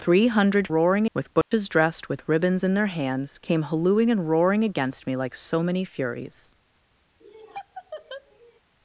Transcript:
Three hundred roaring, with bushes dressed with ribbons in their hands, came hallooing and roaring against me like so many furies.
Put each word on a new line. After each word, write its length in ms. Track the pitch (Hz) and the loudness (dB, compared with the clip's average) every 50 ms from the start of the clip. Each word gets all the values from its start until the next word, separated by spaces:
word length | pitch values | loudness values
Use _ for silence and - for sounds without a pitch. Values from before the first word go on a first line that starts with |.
Three 280 | - 175 175 190 226 247 | 2 4 4 4 4 4
hundred 380 | 220 220 196 202 190 202 190 - | 4 4 2 4 2 2 0 0
roaring, 340 | 156 160 165 175 190 208 220 220 | 0 2 2 2 2 2 0 0
with 220 | _ 139 - - _ | _ -4 -6 0 _
bushes 320 | 165 - _ - 220 202 | 0 0 _ 0 -2 -2
dressed 420 | - - 160 156 165 160 - - - | 0 2 2 2 2 0 -6 -8 -8
with 140 | 143 135 - - | -8 -8 -2 0
ribbons 340 | 156 160 170 180 185 185 | 0 2 2 2 0 2
in 120 | 190 190 190 | 0 0 2
their 120 | 202 214 | 0 0
hands, 500 | 202 175 170 139 131 131 131 139 139 - | -2 -2 -4 -4 -2 -2 -4 -6 -8 -10
came 260 | - - - 170 160 | -16 -4 -2 -2 0
hallooing 460 | 156 147 160 160 165 180 202 214 233 233 | 0 -2 -2 0 2 2 2 4 2 2
and 200 | 240 196 165 156 | 2 0 0 0
roaring 340 | 160 160 175 185 202 214 | 2 2 4 4 2 2
against 460 | 220 220 185 147 135 131 135 - - 135 | 0 0 -2 -2 -4 -4 -4 -8 -8 -6
me 80 | 131 | -4
like 180 | 127 131 123 - | -4 -4 -6 -8
so 260 | - - - - 165 | -12 -8 -4 -2 -2
many 220 | 170 180 180 185 | 0 0 -2 -4
furies. 720 | 185 - - - 135 120 123 123 127 - - - - - _ _ _ _ _ _ _ _ _ _ _ _ _ _ _ - 415 440 - - - 784 784 _ _ 740 - _ 640 587 - _ 523 554 _ _ 427 427 480 480 440 _ _ _ _ _ | -4 -6 -6 -6 -6 -4 -6 -8 -12 -14 -16 -20 -20 -20 _ _ _ _ _ _ _ _ _ _ _ _ _ _ _ -20 -20 -20 -20 -18 -18 -18 -18 _ _ -20 -16 _ -16 -16 -16 _ -18 -18 _ _ _ _ -20 -20 _ _ _ _ _ _